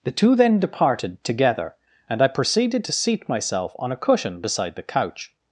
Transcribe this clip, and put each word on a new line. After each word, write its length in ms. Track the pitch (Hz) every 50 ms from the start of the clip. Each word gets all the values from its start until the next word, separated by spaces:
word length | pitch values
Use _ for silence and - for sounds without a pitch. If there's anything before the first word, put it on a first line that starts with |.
| _
The 80 | 131
two 240 | - - 208 233 262
then 240 | 240 247 233 220 202
departed 640 | 190 190 - - 165 143 120 - - 95 90 _ _
together, 520 | - 113 117 135 123 117 - 82 82 _ _ _ _ _ _ _
and 140 | _ 117 110
I 60 | 135
proceeded 580 | 135 - - 131 - - 220 247 240 254 247 -
to 80 | -
seat 360 | - - - 233 226 - - -
myself 460 | 131 107 - - 107 92 92 - - -
on 140 | 127 123
a 40 | 131
cushion 440 | - - - 262 - - 104 90 87
beside 360 | 85 107 - - 98 87 82
the 60 | -
couch. 520 | - - - 139 113 85 - - - - _ _ _ _